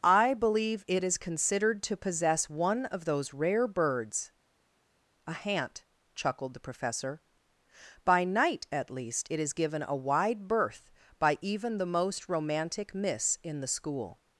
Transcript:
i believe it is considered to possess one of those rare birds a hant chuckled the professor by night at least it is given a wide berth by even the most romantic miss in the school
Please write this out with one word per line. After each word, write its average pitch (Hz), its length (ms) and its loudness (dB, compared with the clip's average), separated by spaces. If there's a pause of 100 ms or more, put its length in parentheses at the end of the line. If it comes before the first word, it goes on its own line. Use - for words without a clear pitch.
i 208 300 6
believe 220 540 0
it 185 160 2
is 185 160 0
considered 202 640 0
to 202 140 -2
possess 160 520 0
one 185 380 0
of 170 180 -8
those 143 300 -2
rare 190 320 2
birds 135 640 0 (960)
a 165 60 -8
hant 165 520 -4 (300)
chuckled 131 400 -4
the 120 60 -16
professor 131 600 -6 (840)
by 180 200 6
night 226 480 2
at 135 200 -2
least 123 380 -6
it 160 100 0
is 151 140 -2
given 156 280 0
a 143 140 -2
wide 185 540 0
berth 214 420 0 (260)
by 151 220 4
even 208 380 -4
the 190 80 0
most 175 420 -2
romantic 160 680 -2
miss 190 480 -2
in 151 200 -6
the 131 60 -4
school 131 520 -6 (200)